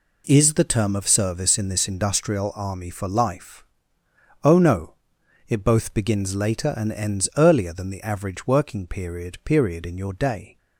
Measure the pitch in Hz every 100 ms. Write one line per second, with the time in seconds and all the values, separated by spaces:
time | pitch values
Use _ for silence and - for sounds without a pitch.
0 | _ _ - 143 151 156 170 120 104 101
1 | - - 95 87 92 - 95 92 - 92
2 | 104 90 - 101 101 - 98 92 90 -
3 | 95 104 113 87 - - _ _ _ _
4 | _ _ _ _ 143 180 170 98 78 _
5 | _ _ _ _ _ 113 110 113 - -
6 | 101 104 95 98 104 113 151 - 107 104
7 | 107 98 - - 165 151 85 87 95 95
8 | 107 101 98 90 - 135 147 104 90 -
9 | 87 87 87 - - 151 107 82 82 90
10 | 98 92 139 104 - _ _